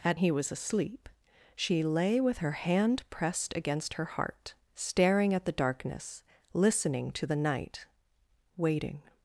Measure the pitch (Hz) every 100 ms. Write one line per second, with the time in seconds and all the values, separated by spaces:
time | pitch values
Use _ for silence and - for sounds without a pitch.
0 | 170 160 180 143 143 - - 214 175 240
1 | - _ _ _ _ - - 165 156 160
2 | 185 240 254 247 156 151 - 180 220 254
3 | - - 165 175 - - 151 147 - -
4 | 160 - - - - - _ - - -
5 | 180 196 202 185 175 160 131 131 - -
6 | - - _ _ _ 175 202 - 160 127
7 | 127 - 147 147 151 139 - - - _
8 | _ _ _ _ _ - 160 151 - 147
9 | - _